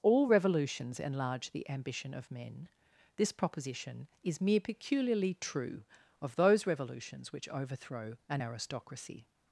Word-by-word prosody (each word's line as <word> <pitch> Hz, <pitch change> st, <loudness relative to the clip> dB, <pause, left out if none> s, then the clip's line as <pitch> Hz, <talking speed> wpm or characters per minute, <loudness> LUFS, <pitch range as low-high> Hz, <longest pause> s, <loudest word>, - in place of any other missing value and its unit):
All 255 Hz, +7 st, +8 dB
revolutions 155 Hz, -, +4 dB
enlarge 130 Hz, -3 st, -3 dB
the -, -, -7 dB
ambition 135 Hz, 0 st, -5 dB
of 130 Hz, -, -11 dB
men: 125 Hz, +6 st, -11 dB, 0.5 s
this 205 Hz, 0 st, +3 dB
proposition 130 Hz, -, -5 dB, 0.2 s
is 170 Hz, -5 st, -2 dB
mere 205 Hz, +3 st, +5 dB
peculiarly 230 Hz, -3 st, +1 dB
true 140 Hz, -, -5 dB, 0.4 s
of 140 Hz, -4 st, -6 dB
those 200 Hz, +4 st, +8 dB
revolutions 135 Hz, -, -4 dB
which -, -, -8 dB
overthrow 130 Hz, -4 st, -7 dB
an 145 Hz, -2 st, -1 dB
aristocracy. 115 Hz, -2 st, -8 dB
145 Hz, 125 wpm, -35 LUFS, 125-195 Hz, 0.5 s, All